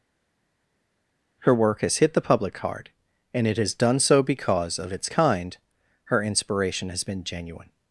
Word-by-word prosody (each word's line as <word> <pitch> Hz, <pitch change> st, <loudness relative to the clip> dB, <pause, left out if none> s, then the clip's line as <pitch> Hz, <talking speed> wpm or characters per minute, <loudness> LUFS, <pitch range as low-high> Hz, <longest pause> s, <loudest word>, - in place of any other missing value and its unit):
Her 130 Hz, -, +6 dB
work 110 Hz, -2 st, +1 dB
has -, -, +1 dB
hit 155 Hz, 0 st, +3 dB
the -, -, +3 dB
public -, -, 0 dB
hard, -, -, -8 dB, 0.4 s
and 120 Hz, -2 st, 0 dB
it 110 Hz, -, -1 dB
has 100 Hz, -5 st, 0 dB
done 120 Hz, +2 st, +2 dB
so 140 Hz, +1 st, +7 dB
because, 90 Hz, -, -2 dB
of 90 Hz, -, -9 dB
its 95 Hz, -, -5 dB
kind, 95 Hz, -, 0 dB, 0.5 s
her -, -, +1 dB
inspiration 100 Hz, -3 st, -1 dB
has 90 Hz, +1 st, -3 dB
been 95 Hz, -4 st, -9 dB
genuine. 85 Hz, -2 st, -10 dB
105 Hz, 160 wpm, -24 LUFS, 90-125 Hz, 0.5 s, so